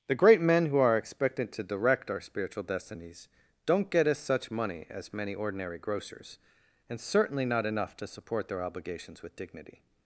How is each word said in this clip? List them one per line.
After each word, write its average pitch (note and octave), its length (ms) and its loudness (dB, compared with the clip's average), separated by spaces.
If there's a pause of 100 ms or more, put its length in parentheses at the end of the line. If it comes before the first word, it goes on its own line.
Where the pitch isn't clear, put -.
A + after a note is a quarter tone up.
The C#3 80 2
great F#3+ 260 8
men E3 260 4
who C#3+ 100 2
are A#2+ 200 6
expected B2+ 560 -2
to G#2+ 100 -8
direct G#2 480 0
our G2 100 -4
spiritual G2+ 420 -6
destinies E2+ 640 -8 (380)
don't G3 240 2
get D#3+ 180 4
as D3 100 2
such - 340 -2
money G#2+ 380 -4
as G2 240 -10
many G#2 220 -6
ordinary F#2+ 420 -6
grocers - 600 -8 (520)
and A#2+ 100 -8
certainly C#3+ 460 0
not A#2 200 0
enough G#2+ 320 -2
to G2+ 100 -8
support G#2+ 400 -6
their F#2+ 140 -4
obligations F2 600 -8
with E2+ 140 -14
dignity. D#2+ 460 -14 (240)